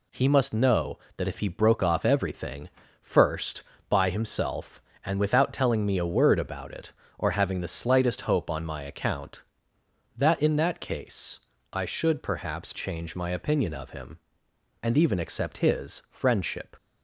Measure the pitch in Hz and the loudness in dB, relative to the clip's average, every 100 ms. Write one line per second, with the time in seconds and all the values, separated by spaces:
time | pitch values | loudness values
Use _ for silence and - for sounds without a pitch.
0 | _ - 131 143 - 110 127 98 76 71 | _ 0 4 4 4 2 4 4 0 -8
1 | - - 92 - 101 - 107 113 90 85 | -14 -4 -4 -2 -4 4 4 4 2 2
2 | 110 135 85 - - 71 73 _ _ _ | 2 2 0 -6 -8 -8 -12 _ _ _
3 | _ - 80 82 - - - _ _ 101 | _ 4 4 2 -6 -8 -12 _ _ 2
4 | 95 98 113 - 73 71 - - _ _ | 2 0 -4 -2 -2 -4 -8 -20 _ _
5 | - 98 101 123 135 - 127 113 104 95 | -6 0 2 2 2 0 0 2 2 0
6 | 87 95 143 90 73 69 69 - - _ | 0 2 4 4 0 -8 -10 -12 -14 _
7 | _ - 101 95 95 92 87 - 120 131 | _ -4 -2 0 0 0 -2 -2 2 4
8 | 123 - - 92 - 80 80 78 71 - | 4 0 0 0 0 -6 -4 -6 -8 -4
9 | 117 73 69 - _ _ _ _ _ _ | -4 -4 -6 -16 _ _ _ _ _ _
10 | _ - 139 165 156 151 170 - - 76 | _ 0 2 4 2 2 0 -4 -6 -8
11 | - - - - _ _ _ 95 92 - | -6 -8 -8 -8 _ _ _ -6 -6 -2
12 | 160 147 - 85 87 78 - - - 82 | -2 -2 -4 -4 -4 -6 -8 -8 -6 -6
13 | 82 90 87 90 - 151 95 69 65 69 | -6 -6 -4 -4 -2 0 0 -4 -8 -12
14 | 64 - _ _ _ _ _ _ 117 123 | -12 -16 _ _ _ _ _ _ 0 2
15 | 160 98 82 - 85 - 160 87 - - | 4 2 -2 -4 -4 0 0 0 -6 -12
16 | _ - 127 110 - - - - _ _ | _ -2 0 2 -2 -8 -12 -20 _ _